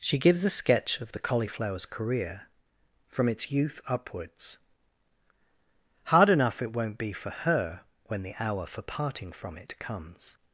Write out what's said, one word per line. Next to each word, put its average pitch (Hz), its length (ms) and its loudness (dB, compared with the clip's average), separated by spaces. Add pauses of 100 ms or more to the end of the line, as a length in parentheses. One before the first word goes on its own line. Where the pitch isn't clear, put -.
She - 140 0
gives 175 260 6
a 202 60 4
sketch - 500 4
of 117 120 -12
the - 80 -10
cauliflower's 107 680 -2
career, 107 640 -4 (600)
from 120 220 2
its - 220 -4
youth 139 360 0
upwards. - 720 -8 (1500)
Hard 180 220 8
enough 143 340 4
it 110 120 -6
won't 110 240 -2
be 107 160 -4
for - 160 -8
her 95 520 -2 (240)
when 98 180 -4
the 95 160 -8
hour 104 260 -2
for - 160 -10
parting 135 520 -6
from 85 240 -10
it - 200 -14
comes. 87 600 -10 (160)